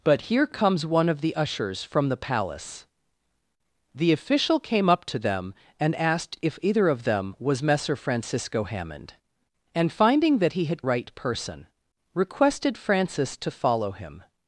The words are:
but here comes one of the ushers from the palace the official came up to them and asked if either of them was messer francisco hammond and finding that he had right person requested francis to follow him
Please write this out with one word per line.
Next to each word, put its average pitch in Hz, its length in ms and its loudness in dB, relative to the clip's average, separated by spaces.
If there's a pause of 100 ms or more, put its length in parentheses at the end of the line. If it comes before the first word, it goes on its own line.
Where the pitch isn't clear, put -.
but 143 200 4
here 269 240 2
comes 190 380 0
one 165 240 4
of 147 120 -2
the 160 140 -2
ushers 113 480 -4
from 143 260 0
the 127 80 -2
palace 101 720 -4 (1040)
the 165 180 2
official 285 480 2
came 202 300 2
up 175 160 4
to - 140 -6
them 98 340 -2 (260)
and 156 160 0
asked 160 460 -2
if 160 200 -2
either 202 260 2
of 127 160 0
them 98 360 0
was 131 220 -2
messer 147 340 0
francisco 120 680 -4
hammond 85 500 -8 (600)
and 170 160 2
finding 285 480 4
that 175 140 2
he 175 120 0
had 160 180 -4
right 123 340 -2
person 92 520 -6 (460)
requested 269 640 0
francis 185 600 0
to - 120 -6
follow 113 420 0
him 87 320 -14 (240)